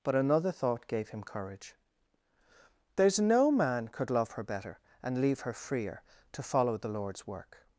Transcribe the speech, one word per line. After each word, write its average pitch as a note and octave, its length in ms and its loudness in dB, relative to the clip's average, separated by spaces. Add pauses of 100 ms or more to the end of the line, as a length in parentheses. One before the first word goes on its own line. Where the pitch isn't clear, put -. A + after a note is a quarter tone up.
But C3+ 120 0
another D3+ 360 4
thought B2 380 -2
gave A2 220 -4
him G#2 140 -10
courage: G2 520 -10 (1200)
"There's F#3+ 240 4
no A#3+ 320 6
man B2+ 360 2
could B2+ 220 -4
love A#2 220 2
her A2 120 -8
better G2 360 -8 (220)
and B2+ 200 -2
leave C#3 180 2
her A#2+ 140 -4
freer A2+ 480 -6 (300)
to C#3 100 -10
follow B2 360 2
the A2 100 -6
Lord's G#2 380 -6
work." - 400 -12 (120)